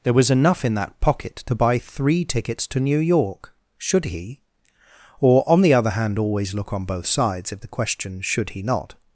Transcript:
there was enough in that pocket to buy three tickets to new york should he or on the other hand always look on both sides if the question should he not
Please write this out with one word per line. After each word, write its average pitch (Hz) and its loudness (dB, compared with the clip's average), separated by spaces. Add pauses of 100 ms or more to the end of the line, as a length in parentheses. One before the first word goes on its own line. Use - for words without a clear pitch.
there 123 2
was 123 4
enough 139 2
in 113 0
that - -6
pocket - 0 (100)
to 123 -2
buy 120 2
three 151 -2
tickets - -4
to - -4
new 139 0
york 156 0 (240)
should - -2
he 90 -10 (800)
or 131 6
on 170 6
the 175 6
other 113 4
hand 104 -2
always 104 -2
look 101 -6
on 95 -6
both 92 -6
sides 95 -4
if 101 -10
the - -16
question 95 -6
should - -4
he 98 -10
not 107 -4 (200)